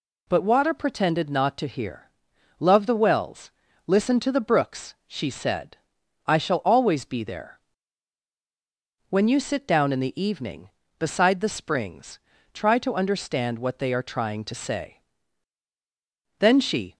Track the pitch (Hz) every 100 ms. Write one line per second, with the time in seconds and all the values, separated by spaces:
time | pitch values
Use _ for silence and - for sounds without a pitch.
0 | _ _ _ 175 190 247 294 320 277 -
1 | 185 165 147 143 139 - 143 - 101 67
2 | _ _ _ _ _ _ 165 208 208 226
3 | 214 127 87 - - _ _ _ - 196
4 | - 247 262 262 214 208 - - - -
5 | _ - 143 - 131 92 65 - _ _
6 | _ _ - 156 - 175 - 247 240 151
7 | - 123 107 85 - - _ _ _ _
8 | _ _ _ _ _ _ _ _ _ _
9 | _ 190 220 277 - 285 - 160 143 131
10 | 131 - 202 190 117 78 90 _ _ _
11 | 160 - 185 190 208 - - 143 101 80
12 | - - _ _ _ - 214 240 262 185
13 | 190 196 - 143 120 117 127 - 131 123
14 | - - 110 107 107 127 - 104 78 _
15 | _ _ _ _ _ _ _ _ _ _
16 | _ _ _ _ 208 269 - 139 92